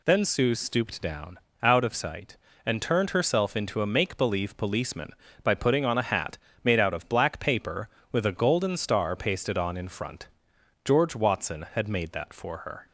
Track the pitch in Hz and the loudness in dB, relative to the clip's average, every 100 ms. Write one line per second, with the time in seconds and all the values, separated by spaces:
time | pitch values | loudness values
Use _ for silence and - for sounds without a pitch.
0 | - 196 202 - 127 117 - 120 113 - | 4 4 4 2 2 2 0 0 0 -4
1 | 87 76 85 92 _ _ 120 123 120 - | -6 -6 -12 -16 _ _ 4 4 2 -4
2 | 82 82 - - _ _ - 113 - 170 | -8 -10 -14 -20 _ _ -4 -4 0 0
3 | 196 180 - 113 101 110 104 113 104 120 | 2 -2 2 2 2 -2 -4 -2 0 0
4 | 180 - 123 98 98 - 104 110 123 - | -2 0 0 0 -4 -4 -2 -2 -4 -8
5 | - - - - - 101 120 139 131 120 | -12 -14 -20 -4 0 2 2 2 2 0
6 | 123 98 76 - _ _ 123 117 98 85 | 0 -2 -4 -12 _ _ 2 4 4 0
7 | - 120 143 - - 120 - 90 110 _ | 0 2 2 0 -2 -2 -4 -8 -10 _
8 | _ 123 104 92 120 170 190 180 - 110 | _ 0 0 2 2 2 0 -4 0 0
9 | 82 92 107 95 - 92 87 90 90 - | 0 -2 -2 -2 -2 -2 -2 -4 -8 -10
10 | 76 - - _ _ _ _ _ - 147 | -12 -12 -20 _ _ _ _ _ 4 4
11 | 170 113 107 95 - 78 - - 107 98 | 4 2 2 2 -4 -8 -6 -4 -2 -4
12 | 82 80 78 - 90 82 - - - | -4 -8 -10 -12 -10 -10 -10 -14 -16